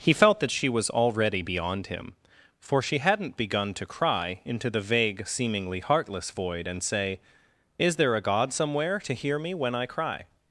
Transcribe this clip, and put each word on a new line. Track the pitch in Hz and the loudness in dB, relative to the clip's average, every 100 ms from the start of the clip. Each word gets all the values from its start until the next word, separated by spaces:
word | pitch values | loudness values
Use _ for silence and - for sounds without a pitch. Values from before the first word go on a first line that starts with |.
He | - | 4
felt | 156 214 208 | 8 8 6
that | 135 | 0
she | - 139 | 0 2
was | 117 - | 2 2
already | 120 120 110 107 98 | 2 2 4 2 2
beyond | 90 90 85 95 92 | -2 -2 -2 -4 -6
him; | 90 - - _ - - _ | -8 -10 -18 _ -20 -20 _
for | - 139 | 0 2
she | - 147 | 2 0
hadn't | 160 208 175 - | 2 0 -2 -4
begun | 107 104 101 | -2 0 -2
to | 92 95 | -4 -10
cry | - 165 104 87 92 - | -2 0 0 -2 -6 -6
into | 120 123 | -4 -2
the | 110 | -2
vague, | 98 117 110 98 101 | 2 2 2 -2 -8
seemingly | - 120 104 92 92 | -4 -2 -2 -4 -6
heartless | - 151 139 95 - | 2 0 2 -6 -6
void, | - 90 85 87 | -4 -4 -2 -4
and | 90 | -6
say: | - 104 98 95 _ _ _ _ _ - | -2 -2 -2 -4 _ _ _ _ _ -2
"Is | 175 160 | 0 2
there | 139 | 2
a | 110 | 2
God | 101 101 131 | 2 2 0
somewhere | - 151 147 160 196 | 0 -2 -2 -2 -4
to | - | -4
hear | 123 143 147 | -4 -2 -2
me | 160 | -4
when | 185 123 | -2 -2
I | 120 123 | -2 -4
cry?" | - 156 95 - _ _ | -4 -4 -6 -12 _ _